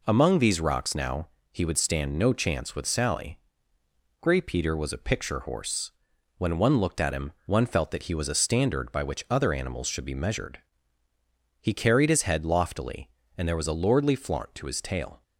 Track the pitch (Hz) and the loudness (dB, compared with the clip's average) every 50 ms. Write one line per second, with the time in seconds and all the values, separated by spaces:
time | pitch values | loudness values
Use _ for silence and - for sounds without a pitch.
0 | _ - 107 117 147 180 190 165 123 110 95 82 80 76 69 64 - - - 78 | _ 4 6 6 6 6 6 6 6 4 4 4 2 0 0 0 -2 -4 -4 -2
1 | 69 64 65 73 82 - _ _ _ _ _ - 90 80 78 - - - 87 78 | -2 -2 -2 -4 -6 -8 _ _ _ _ _ -2 -2 0 0 0 0 0 0 0
2 | 71 69 71 80 104 131 120 - - 95 76 64 - - - - 71 - - - | 0 0 0 2 2 2 2 0 0 -2 -2 -2 -4 -6 -8 -6 -6 -4 -2 0
3 | 123 120 80 - - - - _ _ _ _ _ _ _ _ _ _ _ _ _ | 0 0 -2 -4 -6 -12 -14 _ _ _ _ _ _ _ _ _ _ _ _ _
4 | _ _ _ _ - 165 175 185 - - - 87 78 80 80 78 76 71 - - | _ _ _ _ 2 2 2 2 2 0 -2 0 0 0 0 -2 -2 -4 -6 -6
5 | - - 127 - - - 73 65 - - 62 53 - - - - - - _ _ | 0 0 0 0 0 -6 -6 -6 -6 -8 -10 -8 -8 -6 -6 -6 -8 -10 _ _
6 | _ _ _ _ _ _ _ _ 90 87 85 82 101 131 151 120 95 87 - - | _ _ _ _ _ _ _ _ 0 0 2 4 4 4 4 4 2 0 0 -2
7 | 82 69 67 67 69 73 - _ _ - 98 110 123 - - 90 78 - - 80 | -2 -2 -2 -4 -6 -8 -10 _ _ 0 2 2 2 2 2 0 0 0 -4 -8
8 | - - 85 78 73 - 73 - - - 117 123 139 127 - 67 62 58 - 71 | -4 -4 -4 -2 -2 -2 0 0 0 2 2 2 2 0 0 -4 -6 -4 -4 -4
9 | 71 71 69 - - _ 120 135 139 101 73 67 64 64 64 60 - - - - | -4 -4 -6 -8 -4 _ 0 0 2 0 0 -2 -4 -6 -8 -6 -6 -6 -6 -6
10 | 65 67 65 67 76 101 110 - - - 62 - _ _ _ _ _ _ _ _ | -6 -6 -4 -2 -2 -2 -4 -4 -8 -12 -14 -20 _ _ _ _ _ _ _ _
11 | _ _ _ _ _ _ _ _ _ _ _ _ _ 117 101 - - 117 113 131 | _ _ _ _ _ _ _ _ _ _ _ _ _ -4 -2 2 4 4 6 6
12 | 151 151 160 143 - 95 80 78 80 80 82 87 87 - - - 65 58 - 57 | 6 4 4 2 2 0 0 0 2 2 2 2 2 0 -4 -8 -8 -8 -10 -10
13 | - _ _ _ _ _ _ - 87 82 85 80 78 80 78 80 87 101 120 143 | -14 _ _ _ _ _ _ -4 -2 -2 0 -2 -2 -2 -2 0 2 4 4 4
14 | 143 147 139 - - - 85 64 - _ _ - - 69 67 - - - 98 90 | 4 2 0 -2 -2 -4 -4 -4 -4 _ _ -12 -10 -8 -8 -8 -6 -4 -4 -4
15 | 64 - - _ _ _ _ | -4 -6 -12 _ _ _ _